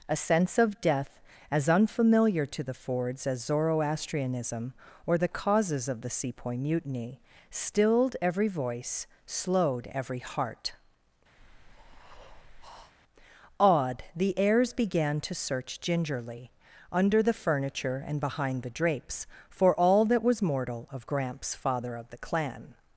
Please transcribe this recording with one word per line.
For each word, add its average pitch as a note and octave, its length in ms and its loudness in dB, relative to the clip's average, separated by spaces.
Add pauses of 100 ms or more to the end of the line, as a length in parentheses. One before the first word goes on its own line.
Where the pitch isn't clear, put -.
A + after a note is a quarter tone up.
A D3+ 80 0
sense E3+ 420 2
of A3+ 240 2
death, C#3 400 0 (280)
as C#3+ 200 2
unfamiliar A3 760 4
to - 180 -8
the B2+ 100 -6
Fords B2+ 540 -4
as B2+ 180 -4
Zoroastrianism D3 1300 -2 (320)
or E3+ 120 2
the F3 100 2
causes F3+ 600 0
of A#2+ 140 -4
the A#2+ 80 -6
Sepoy B2 480 -6
Mutiny, C#3 640 -4 (280)
stilled A3+ 720 2
every F3+ 260 0
voice, B2+ 600 -4 (180)
slowed D3+ 680 0
every B2+ 280 -4
heart. - 540 -6 (2750)
Awed, C#3+ 460 4 (120)
the F#3 220 0
heirs A3 340 4
began D#3 480 0
to - 140 -8
search - 460 -6
gingerly, C3 720 -4 (400)
under G3 300 4
the A3+ 120 2
furniture C#3 680 -2
and D3 160 -4
behind C3+ 420 -2
the B2 80 -8
drapes, D#3 560 -2 (220)
for F#3 280 4
all F#3+ 300 6
that A3+ 180 2
was A#3 180 2
mortal B2+ 480 -2
of C3+ 180 -10
Gramps, C3 480 -4
father B2 420 -2
of A#2 140 -12
the A#2+ 80 -12
clan. - 580 -6 (220)